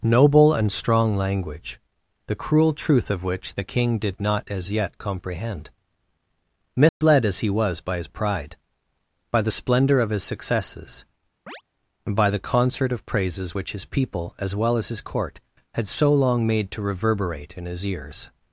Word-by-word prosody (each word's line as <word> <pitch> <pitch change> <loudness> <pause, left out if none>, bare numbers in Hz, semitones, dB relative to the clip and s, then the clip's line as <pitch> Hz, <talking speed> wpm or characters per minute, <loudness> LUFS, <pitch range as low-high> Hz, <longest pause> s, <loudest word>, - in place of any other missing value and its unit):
Noble 145 +6 +7
and 110 -9 0
strong 115 0 +2
language, 95 -5 -4 0.5
the - - -3
cruel 155 +1 +2
truth 145 -7 +1
of 95 -3 -4
which 90 0 -4
the 100 - -5
king 120 +3 -1
did 100 -4 -4
not 105 0 -2
as 95 -1 -3
yet 105 -3 -2
comprehend, 95 -2 -7 1.1
misled 155 -1 +5
as 100 -4 +4
he 105 - -1
was 100 -5 -1
by 90 0 -4
his 85 -3 -7
pride, 100 -8 -4 0.7
by 115 -2 +2
the 110 - 0
splendor 130 +4 +4
of 115 -3 0
his 105 -3 0
successes, - - -1 1.0
and 105 - -3
by 105 -1 +3
the 105 - -2
concert 125 +4 0
of 120 - -5
praises 95 -3 -1
which 95 +2 -5
his 100 -2 -6
people 100 -11 -4
as 100 0 -2
well 115 +3 +1
as 110 - +1
his 115 -3 0
court - - -6 0.3
had 110 -4 -3
so 145 +5 +4
long 125 -4 +2
made 110 -3 0
to 105 - -6
reverberate 95 -5 -3
in 90 - -10
his 90 +2 -6
ears. 75 -7 -7
105 Hz, 170 wpm, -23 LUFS, 95-120 Hz, 1.1 s, Noble